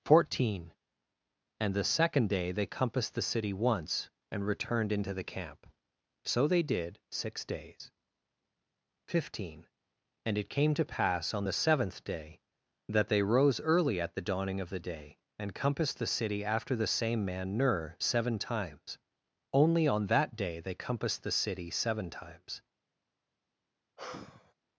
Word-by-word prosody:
Fourteen 120 - +4 0.9
And 105 -3 0
the 100 - +2
second 150 -6 +4
day 90 -3 0
they 100 +2 0
compassed 125 +4 -1
the - - -2
city 105 -3 0
once, 105 -4 0 0.2
and 100 -1 -3
returned 110 +1 0
into 100 -1 -1
the 95 -1 -5
camp; - - -9 0.6
so 130 +5 +3
they 175 +1 +4
did 85 - -3
six - - -4
days. - - -9 1.1
Fifteen - - -4 0.6
And 105 -2 +1
it 100 0 -5
came 150 +4 +3
to 160 +1 +1
pass 90 - 0
on 100 -1 -1
the 95 - -1
seventh 140 - +2
day, 80 0 -7 0.5
that 105 0 +2
they 105 -1 +4
rose 130 +6 +5
early 160 - +3
at 85 - -4
the - - -3
dawning 95 0 -2
of 90 - -6
the 95 - -4
day, 75 -4 -9 0.2
and 100 -2 -6
compassed 140 +2 0
the - - -3
city 105 -2 0
after 110 +4 0
the 110 -2 0
same 115 -2 +1
man 95 +2 -4
ner 90 - +1
seven 120 -1 +2
times; 105 - -5 0.5
only 160 +3 +5
on 105 -6 +2
that 115 +4 +2
day 90 -6 -3
they 90 +2 -6
compassed 120 -3 -3
the - - -4
city 90 -4 0
seven 110 -6 -1
times. - - -11
105 Hz, 150 wpm, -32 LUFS, 95-125 Hz, 1.1 s, rose